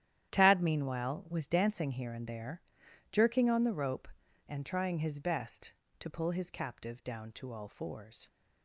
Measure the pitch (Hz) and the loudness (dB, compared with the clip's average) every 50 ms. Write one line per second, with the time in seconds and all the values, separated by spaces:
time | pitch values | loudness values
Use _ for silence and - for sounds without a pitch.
0 | _ _ _ _ _ _ - 196 190 190 196 180 175 165 156 151 139 131 127 123 | _ _ _ _ _ _ 4 8 8 8 8 8 4 2 2 2 0 -2 -2 -2
1 | 123 127 147 170 - 170 170 165 147 - - 175 196 214 208 - 160 139 123 123 | -2 -2 -4 -4 -6 -4 -4 -4 0 2 2 4 4 2 2 0 -2 -2 -2 -4
2 | 123 120 117 117 117 120 117 113 113 123 160 - _ _ _ _ - - - - | -4 -4 -4 -6 -6 -6 -6 -6 -6 -8 -8 -10 _ _ _ _ -20 -20 -20 -20
3 | _ _ - 208 220 233 - 254 247 240 233 233 233 240 202 151 143 131 131 - | _ _ 4 4 4 6 6 4 4 4 4 4 2 2 2 0 0 -2 -2 -4
4 | - - - _ _ _ _ _ _ - 156 143 139 - - 185 185 185 175 160 | -8 -14 -16 _ _ _ _ _ _ -8 -6 -6 -4 -2 -2 -2 0 0 0 0
5 | 156 156 147 143 143 175 170 135 117 - - - - - - _ _ _ _ _ | -2 -2 -4 -2 -2 -2 0 0 -2 -6 -8 -10 -10 -12 -14 _ _ _ _ _
6 | - 160 - - 160 170 175 180 180 - - - 156 127 - - - 117 120 123 | -10 -10 -4 -2 -2 0 0 -2 -4 -4 -6 -6 -6 -6 -6 -8 -10 -10 -10 -6
7 | _ 123 117 110 110 110 107 - - 127 117 110 107 101 - - 156 165 143 117 | _ -6 -6 -6 -8 -10 -10 -10 -10 -8 -8 -8 -8 -10 -8 -8 -6 -6 -6 -8
8 | 104 110 - - - - _ _ _ _ _ _ | -10 -10 -10 -10 -10 -10 _ _ _ _ _ _